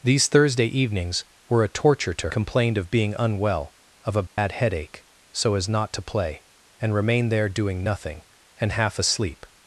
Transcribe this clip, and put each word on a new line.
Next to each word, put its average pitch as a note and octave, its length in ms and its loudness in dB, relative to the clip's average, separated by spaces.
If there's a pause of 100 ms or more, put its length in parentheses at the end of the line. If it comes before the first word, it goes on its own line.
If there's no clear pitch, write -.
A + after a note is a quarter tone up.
These C3 260 4
Thursday C#3 360 6
evenings G#2+ 600 -2 (220)
were A#2 160 4
a G#2 60 0
torture - 460 0
to - 140 -6
complained A2+ 520 0
of F2 100 -4
being G#2+ 300 2
unwell, G2+ 560 -2 (300)
of G#2 120 -2
a G2+ 60 2
bad G2 300 -4
headache, F#2 520 -4 (260)
so - 220 0
as G2 160 0
not G#2+ 240 -2
to - 80 -8
play, F2 440 -4 (360)
and G#2+ 140 0
remain A#2 340 2
there A2 180 0
doing F#2+ 360 -2
nothing, F2 400 -6 (360)
and G#2+ 120 0
half A2+ 260 0
asleep. - 480 -4 (220)